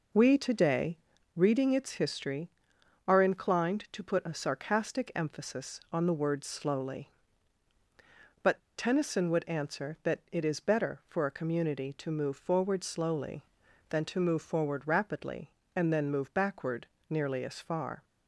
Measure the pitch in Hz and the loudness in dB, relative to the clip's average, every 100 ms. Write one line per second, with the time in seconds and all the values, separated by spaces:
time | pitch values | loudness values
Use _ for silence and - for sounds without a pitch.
0 | _ 208 247 277 - 226 160 127 151 170 | _ 6 6 6 2 4 4 4 -2 -6
1 | _ _ _ - 190 233 269 269 - - | _ _ _ 2 4 6 4 2 -2 -4
2 | 151 - 143 139 170 _ _ _ _ _ | -4 -2 -6 -6 -8 _ _ _ _ _
3 | - 190 190 190 - 180 170 208 - - | 4 6 6 2 2 2 2 -2 -6 -14
4 | 180 190 165 156 156 131 - 214 214 - | -2 -2 -2 -4 -4 -4 0 0 0 -6
5 | 247 - 156 - - 131 - - _ 165 | -4 -4 -4 -6 -10 -10 -12 -16 _ 0
6 | 175 156 147 143 - - 151 139 131 135 | 0 2 0 -2 -6 -6 -2 -2 -4 -8
7 | 143 _ _ _ _ _ _ _ _ _ | -12 _ _ _ _ _ _ _ _ _
8 | _ - - _ 196 - _ - 233 277 | _ -20 -20 _ 0 0 _ -6 0 0
9 | 285 202 180 165 - 160 143 - 143 160 | 0 -2 0 0 0 -4 -4 -8 -10 -6
10 | 170 156 _ 175 156 147 - 220 156 139 | -4 -4 _ -2 -2 -2 0 0 0 -6
11 | _ 175 139 - 165 165 165 139 135 - | _ -2 -2 -2 -2 0 0 -2 -8 -8
12 | 165 156 143 139 - 185 190 190 - - | -6 -2 -2 -4 0 0 2 -2 -4 -4
13 | 165 160 131 147 _ _ _ _ _ 156 | -2 -2 -4 -10 _ _ _ _ _ -4
14 | 156 190 175 160 - 165 151 143 147 170 | -2 0 2 0 0 0 0 -2 0 0
15 | 208 151 139 123 147 _ _ 180 170 156 | 0 -8 -8 -10 -12 _ _ 0 2 2
16 | 147 143 135 190 196 - 131 120 - _ | 2 -2 -2 -2 -2 -2 -6 -6 -10 _
17 | _ 156 143 131 120 - - 165 127 123 | _ -2 -2 -2 -6 -10 -6 -4 -4 -10
18 | _ _ | _ _